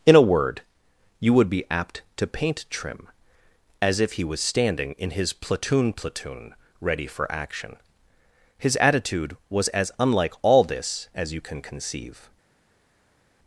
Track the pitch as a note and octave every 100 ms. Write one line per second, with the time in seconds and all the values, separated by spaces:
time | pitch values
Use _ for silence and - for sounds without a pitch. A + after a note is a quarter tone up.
0 | - D#3+ A2+ E2+ C2+ - _ _ _ _
1 | _ _ A2 B2 G2+ F#2 - E2+ - -
2 | _ - G#2 - D#3 D3+ - - D2 -
3 | - _ _ _ _ _ _ _ G2 G2
4 | A2 - E2 D#2 - - A#2+ D#2 C#2 C#2+
5 | F#2 F#2+ F2+ - - G2 - C#3 A#2+ -
6 | - - - B1+ A#1 - _ _ E2+ D#2
7 | C#2+ - D2 D#2 C#2+ - - - _ _
8 | _ _ _ _ _ _ C3+ C3 C3 C#3+
9 | - F2+ D#2 - _ G2 G2 G2+ F#2+ -
10 | C3 G#2+ E2 - G#2+ C3 F2 C2 - -
11 | - - D#2+ D#2+ - D2 - C#2+ - C#2
12 | A#1+ - - _ _ _ _ _ _ _
13 | _ _ _ _